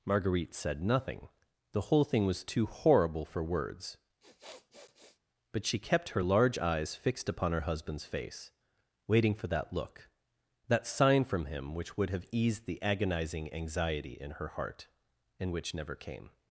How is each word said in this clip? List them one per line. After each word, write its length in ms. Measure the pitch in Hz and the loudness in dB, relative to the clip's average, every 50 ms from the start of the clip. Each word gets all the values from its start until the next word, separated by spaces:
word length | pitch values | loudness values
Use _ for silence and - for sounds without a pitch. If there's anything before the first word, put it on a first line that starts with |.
| _ | _
Marguerite 520 | 98 98 101 90 98 90 90 80 - - | 2 2 2 4 4 2 2 0 -2 -8
said 260 | - - 78 73 71 | -6 -4 -4 -2 0
nothing; 480 | 85 104 123 131 - - 62 - - - _ _ _ _ _ _ _ _ - | 0 2 2 2 0 -4 -10 -10 -14 -18 _ _ _ _ _ _ _ _ -4
the 180 | 104 - - | -4 2 4
whole 120 | 156 151 143 | 4 4 4
thing 220 | - - 113 101 | 4 4 4 4
was 180 | 95 92 - - | 4 2 0 -4
too 220 | - - 120 107 | -2 0 0 0
horrible 580 | - - - - 160 143 107 85 82 78 80 76 | 0 -2 2 6 8 8 8 6 4 0 -4 -6
for 200 | - - 90 80 | -4 -4 -4 -2
words, 560 | 82 90 80 64 50 - 92 - - - _ _ _ _ _ _ - - _ - - - - _ _ _ - - - _ _ - - _ _ _ _ _ _ _ _ | 0 0 0 0 -2 -8 -12 -14 -16 -16 _ _ _ _ _ _ -20 -20 _ -18 -18 -18 -18 _ _ _ -20 -20 -20 _ _ -20 -20 _ _ _ _ _ _ _ _
but 120 | - 110 - | -6 -4 -2
she 140 | - - | -2 -4
kept 320 | 104 - - 170 170 - - | -4 0 0 0 0 0 0
her 140 | - 98 | -2 0
large 360 | 90 90 95 107 123 127 117 | 4 6 6 6 6 4 4
eyes 380 | - 85 85 82 78 80 - - | 0 0 0 0 0 -2 -4 -8
fixed 340 | - - 131 123 - - - | -2 -2 -2 -2 -2 -6 -6
upon 220 | 90 - 92 85 | -2 0 0 0
her 100 | 85 82 | 0 0
husband's 440 | 76 90 82 80 - - 78 76 - | 0 -2 -4 -2 -4 -6 -8 -8 -8
face... 480 | - - 73 60 - - - - - _ _ _ _ _ _ _ _ _ _ _ - | -6 -6 -6 -6 -8 -12 -14 -18 -20 _ _ _ _ _ _ _ _ _ _ _ 2
waiting 260 | 104 117 110 107 101 | 4 4 4 4 2
for 140 | - - 90 | 0 -2 -2
that 240 | 85 78 - - 90 | -2 -2 -2 -2 -4
look, 360 | 82 60 - _ - - _ _ _ _ _ _ _ _ _ _ _ _ - | -4 -4 -4 _ -20 -20 _ _ _ _ _ _ _ _ _ _ _ _ 0
that 180 | 120 113 - | 0 0 0
sign 380 | - - - 143 135 135 135 131 | -6 0 4 4 6 6 4 4
from 220 | - 104 87 80 | 2 -2 -2 -2
him 280 | 71 76 69 67 71 80 | -4 -6 -8 -6 -6 -6
which 220 | 85 87 - - | -6 -8 -6 -2
would 140 | - 98 87 | -2 -2 0
have 180 | 98 92 92 - | -2 -6 -6 -4
eased 340 | - 117 113 117 107 104 - | -2 0 2 0 0 -2 -6
the 160 | - 87 - | -8 -8 -4
agonizing 720 | - 104 101 95 104 92 90 82 82 80 85 80 78 76 - | -2 -2 0 0 0 0 0 0 -2 -2 -4 -6 -6 -6 -6
anxiety 640 | 82 82 80 80 87 82 82 78 76 71 67 58 | -6 -6 -4 -2 -2 0 0 0 -2 -4 -8 -12
in 140 | - 69 71 71 - | -10 -10 -12 -8 -8
her 120 | 78 76 | -8 -8
heart, 360 | - - 69 53 - - - _ _ _ _ _ _ _ _ _ _ | -6 -6 -8 -8 -8 -14 -20 _ _ _ _ _ _ _ _ _ _
and 140 | _ 95 92 | _ -4 -4
which 240 | 85 85 80 - - | -4 -4 -4 -6 -6
never 220 | 82 76 71 71 | -6 -6 -6 -8
came. 320 | - - 82 67 50 50 - _ _ _ _ | -10 -8 -12 -12 -12 -14 -18 _ _ _ _